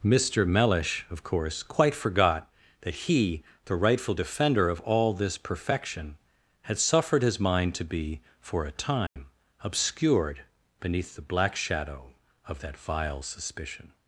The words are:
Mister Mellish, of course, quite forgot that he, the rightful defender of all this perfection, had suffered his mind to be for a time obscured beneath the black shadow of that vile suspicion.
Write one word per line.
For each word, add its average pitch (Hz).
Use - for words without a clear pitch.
Mister 110
Mellish, 92
of 85
course, 78
quite 151
forgot 90
that -
he, 101
the 98
rightful 107
defender 101
of 87
all 113
this 95
perfection, -
had 104
suffered -
his 113
mind 90
to 92
be 80
for -
a 73
time 98
obscured 87
beneath 90
the -
black 90
shadow 71
of 69
that 71
vile 78
suspicion. -